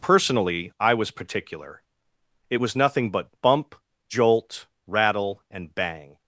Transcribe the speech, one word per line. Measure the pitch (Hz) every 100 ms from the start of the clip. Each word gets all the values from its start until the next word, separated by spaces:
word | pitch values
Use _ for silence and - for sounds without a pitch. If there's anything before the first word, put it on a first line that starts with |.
Personally, | - 190 - 123 90 85 87 _
I | 110
was | 120 107
particular. | - 90 101 - 80 69 - _ _ _ _ _ _ _
It | 120
was | 120
nothing | 131 139 - 117
but | 95 - _
bump, | 127 143 147 - _ _ _
jolt, | - 113 113 _ - - _ -
rattle, | 104 107 104 101 98 _
and | 98 82
bang. | - 90 80 71 73